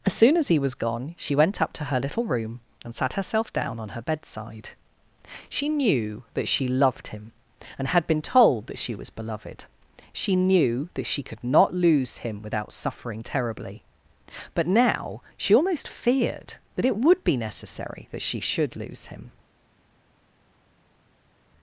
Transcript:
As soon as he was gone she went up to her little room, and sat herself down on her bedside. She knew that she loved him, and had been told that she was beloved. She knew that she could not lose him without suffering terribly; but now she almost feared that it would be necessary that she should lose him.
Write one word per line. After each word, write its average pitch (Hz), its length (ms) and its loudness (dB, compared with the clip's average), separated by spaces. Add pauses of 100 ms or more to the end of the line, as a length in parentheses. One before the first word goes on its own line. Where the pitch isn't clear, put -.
As 185 100 8
soon 277 220 8
as 339 120 2
he 165 100 4
was 139 160 2
gone 117 420 -4
she - 200 -4
went 160 260 2
up 160 120 -2
to 151 120 -6
her 131 140 -2
little 139 240 -4
room, 120 360 -4 (240)
and 117 120 -10
sat - 180 -2
herself 220 400 -2
down 117 260 -4
on 107 100 -8
her 117 120 -8
bedside. 113 680 -6 (760)
She - 220 -4
knew 131 540 0 (100)
that 117 140 -2
she - 200 -2
loved 131 400 0
him, 107 240 -12 (460)
and 135 100 -4
had 170 200 0
been 156 140 2
told 147 440 4
that - 140 -8
she - 160 -4
was 117 160 -10
beloved. 110 540 -10 (460)
She - 240 0
knew 175 600 4
that 135 100 -4
she - 160 -4
could - 220 -12
not 151 320 4
lose 160 440 4
him 107 220 -6
without 107 320 -4
suffering 113 480 -2
terribly; 113 600 -6 (720)
but - 100 2
now 185 560 0 (160)
she - 160 2
almost 330 340 2
feared - 680 -2 (220)
that 185 80 -2
it 254 120 2
would 302 260 4
be 143 140 2
necessary - 720 -2
that - 140 -6
she - 160 -4
should - 360 -2
lose - 300 -6
him. - 280 -14 (2250)